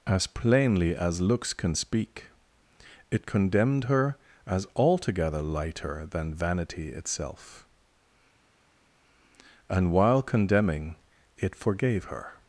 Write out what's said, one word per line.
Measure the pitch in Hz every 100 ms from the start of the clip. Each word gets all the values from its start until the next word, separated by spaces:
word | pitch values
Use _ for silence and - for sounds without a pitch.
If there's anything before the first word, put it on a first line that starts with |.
| -
As | 95
plainly | - - 117 131 135 98 85
as | 85 87 85
looks | 92 120 -
can | - 90
speak, | 78 - 113 - - - _ _ _ _ _ - - _
it | 113 -
condemned | 107 95 101 120 139
her | 120 135 139 139 _ _
as | - 95 98
altogether | - 143 180 - 90 80 76
lighter | 76 76 78 - 73 76
than | 78 85 80
vanity | 80 85 90 85 - 78
itself; | 80 - - 71 - - - _ _ _ _ _ _ _ _ _ _ _ _ _ _ _ _ _ - - _ _
and | 95 90
while | 90 107 131
condemning, | 131 113 98 104 104 76 78 82 _ _ _ -
it | 95 -
forgave | 117 98 127 104
her. | - 60 - -